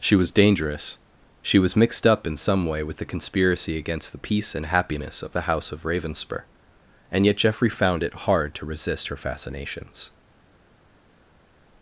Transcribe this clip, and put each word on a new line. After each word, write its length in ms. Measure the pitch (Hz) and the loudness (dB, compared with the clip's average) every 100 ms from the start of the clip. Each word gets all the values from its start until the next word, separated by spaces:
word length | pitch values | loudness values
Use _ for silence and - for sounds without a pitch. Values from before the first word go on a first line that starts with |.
She 120 | - | 4
was 160 | 98 87 | 4 4
dangerous, 640 | - 104 92 76 73 - - _ _ _ _ | 4 4 4 -2 -4 -8 -8 _ _ _ _
she 160 | - 101 | 2 4
was 160 | 92 | 4
mixed 320 | 107 113 - 95 | 4 4 4 4
up 180 | 90 | 4
in 100 | 85 | 0
some 300 | 78 - 98 | -2 0 2
way 160 | 85 78 | 0 -2
with 160 | 78 - | -6 -8
the 80 | |
conspiracy 720 | 85 87 - 95 92 87 - 80 | -8 -6 -4 2 2 2 -2 -4
against 340 | 78 80 - | -4 -6 -8
the 60 | - | -14
peace 380 | - 107 - | -2 -2 0
and 100 | 78 | -4
happiness 560 | 78 90 90 73 71 - | 0 0 2 -6 -4 -8
of 100 | - | -6
the 100 | 90 | -4
house 300 | 82 80 - | -2 -2 -2
of 120 | 73 | -6
Ravenspur, 580 | 82 87 80 - - - - _ _ _ _ _ _ | -2 -2 -2 -6 -6 -8 -10 _ _ _ _ _ _
and 120 | 98 | 2
yet 140 | 101 101 | 4 4
Geoffrey 320 | 110 107 117 | 0 2 0
found 320 | - 95 85 | 2 0 2
it 240 | 80 - | -2 -2
hard 300 | - 90 73 | 2 2 2
to 100 | - | -6
resist 440 | 78 78 - 73 - | -8 -4 -4 -2 -4
her 80 | 69 | -6
fascinations. 920 | 67 65 - 69 69 - - - - _ _ _ _ _ _ _ _ _ _ _ _ _ _ _ _ _ | -8 -6 -8 -8 -8 -10 -12 -12 -12 _ _ _ _ _ _ _ _ _ _ _ _ _ _ _ _ _